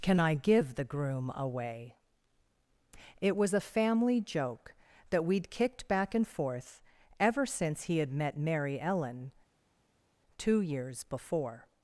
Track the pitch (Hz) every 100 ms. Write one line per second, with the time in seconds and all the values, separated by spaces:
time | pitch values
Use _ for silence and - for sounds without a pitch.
0 | - 185 165 151 208 220 135 127 127 143
1 | 139 135 127 131 135 123 120 117 117 -
2 | _ _ _ _ _ _ _ _ _ -
3 | - - 196 196 202 196 - 220 220 226
4 | 240 247 208 160 127 117 - - - -
5 | - 175 165 196 - - 240 - - 190
6 | 196 226 220 - 135 123 - - - _
7 | _ - 208 247 262 - 160 151 - 165
8 | 143 139 147 - 156 160 143 139 165 190
9 | 131 123 131 - _ _ _ _ _ _
10 | _ _ _ - 220 220 180 139 127 123
11 | - 131 - 165 127 113 - _